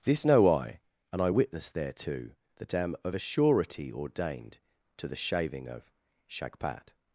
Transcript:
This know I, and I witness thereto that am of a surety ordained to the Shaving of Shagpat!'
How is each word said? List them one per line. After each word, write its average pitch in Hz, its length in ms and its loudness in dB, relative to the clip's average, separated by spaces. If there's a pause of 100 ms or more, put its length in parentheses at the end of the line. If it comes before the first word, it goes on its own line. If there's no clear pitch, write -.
This 143 220 2
know 127 240 8
I, 67 320 2 (320)
and 92 100 -4
I 90 80 2
witness 92 440 0
thereto 67 600 -6 (260)
that - 180 -8
am 87 280 -2
of 90 120 -4
a 95 60 -6
surety 95 760 0
ordained 67 640 -8 (380)
to - 100 -10
the 65 80 -8
Shaving 67 540 -4
of 60 200 -14 (380)
Shagpat!' - 640 -10 (220)